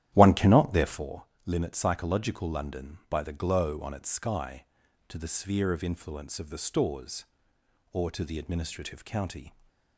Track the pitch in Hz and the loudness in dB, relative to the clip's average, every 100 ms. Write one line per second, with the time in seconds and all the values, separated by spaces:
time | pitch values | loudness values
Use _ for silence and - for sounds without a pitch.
0 | _ - 98 85 101 120 - 90 73 - | _ 10 10 10 8 8 6 2 0 -2
1 | 71 87 - _ - 85 85 - 92 87 | -10 -12 -16 _ -4 -2 -2 -2 -2 -2
2 | 85 101 113 - 87 76 73 67 67 80 | -2 -2 -2 -6 -6 -4 -6 -10 -14 -18
3 | _ 78 73 73 90 92 80 73 71 69 | _ -4 -4 -6 0 2 0 -4 -8 -8
4 | - - 117 98 65 65 _ _ _ _ | -6 -4 -2 -4 -6 -12 _ _ _ _
5 | _ 85 80 - 95 101 95 82 90 85 | _ -10 -6 -6 -4 0 0 0 -2 -6
6 | - 73 73 - 76 80 - 165 101 67 | -8 -12 -10 -12 -10 -8 -4 0 -2 -4
7 | 60 - - _ _ _ _ _ _ 92 | -12 -14 -16 _ _ _ _ _ _ -4
8 | 85 - 80 78 76 85 80 - 78 - | -4 -4 -6 -6 -4 -6 -6 -10 -12 -14
9 | - 107 95 73 - _ _ _ _ | -8 -6 -6 -10 -16 _ _ _ _